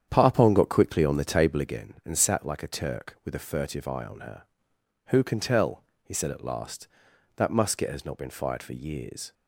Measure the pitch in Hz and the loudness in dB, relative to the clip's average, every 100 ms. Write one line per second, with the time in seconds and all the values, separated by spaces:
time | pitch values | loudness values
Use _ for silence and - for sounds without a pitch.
0 | _ - 131 - 113 101 - - - - | _ 4 6 8 8 8 4 4 4 4
1 | 73 71 71 82 80 73 69 60 50 - | 2 2 0 2 2 2 -4 -8 -10 -16
2 | - 82 - 92 69 73 73 - 76 57 | -8 0 0 0 -4 -8 -8 -6 -6 -6
3 | - _ - - - 76 69 71 67 65 | -10 _ -10 -10 -6 -4 -4 -6 -6 -8
4 | 55 52 57 52 _ _ _ _ _ _ | -8 -12 -14 -16 _ _ _ _ _ _
5 | - 127 127 113 - 120 73 - _ _ | 2 2 2 -2 2 2 2 -4 _ _
6 | _ - 73 67 62 60 57 - - _ | _ -6 -6 -6 -6 -8 -8 -14 -16 _
7 | _ _ _ - 107 113 104 - - 71 | _ _ _ -2 0 2 0 -2 -4 -6
8 | 73 - 67 - 67 62 - 62 73 73 | -10 -10 -12 -6 -6 -6 -10 -10 -8 -8
9 | 58 - - _ | -10 -12 -14 _